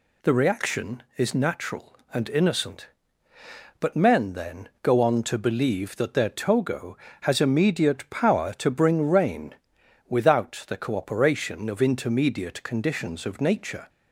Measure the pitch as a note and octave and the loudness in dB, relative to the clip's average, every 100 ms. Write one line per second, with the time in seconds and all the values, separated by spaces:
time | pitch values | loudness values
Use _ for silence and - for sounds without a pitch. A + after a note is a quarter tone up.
0 | _ _ - B2+ D3+ A3+ - - F2+ B2 | _ _ 2 4 2 0 -4 -4 -6 -12
1 | - - A#2+ C3+ C#3+ - - - - _ | -12 -4 -2 0 -2 -2 -8 -10 -12 _
2 | _ B2+ A2 D3 F3+ - F#2+ F#2 - _ | _ -6 -2 0 2 0 -6 -12 -20 _
3 | _ _ _ - - - - _ D#3+ D3 | _ _ _ -20 -20 -20 -20 _ -4 2
4 | G#3+ A3 G2 F2+ F2 F2 G#2 _ - B2 | 4 4 0 -6 -10 -12 -18 _ 2 4
5 | A#2 A#2+ A2+ A#2+ A#2 A#2 C#3 F#2+ G2 - | 4 2 0 -2 -2 0 0 -2 -6 -6
6 | A#2 - G#2+ - - A#3 F3+ E2 F2+ - | -2 0 0 -2 2 2 0 -8 -10 -16
7 | - - - C3 C#3 C#3 G#3 E3 D3+ C#3 | -20 -6 -2 2 2 4 2 2 0 0
8 | - - A#3 G#2+ F2 - D3 C3 D#3+ E3 | -8 0 2 2 0 -2 -2 2 2 2
9 | D3 F#3 D3 D#2 D2+ - _ _ _ _ | 2 2 2 -4 -12 -18 _ _ _ _
10 | _ B2 C#3 C#3 G2+ - - - - G2+ | _ 4 6 4 0 -14 -10 -8 -4 -4
11 | - G#2+ D3 D3 - B2+ A2 G2+ C3 B2+ | -4 2 2 2 -6 -6 -6 0 2 2
12 | B2+ A#2 D3 G#2 F2 - - A2+ D3 D3+ | 0 0 0 -2 -8 -10 -6 -4 -2 -4
13 | F#2+ E2 G#2+ F#2 C#3+ G#3+ - E2+ - _ | -8 -6 -8 -2 0 0 -4 -12 -16 _
14 | _ | _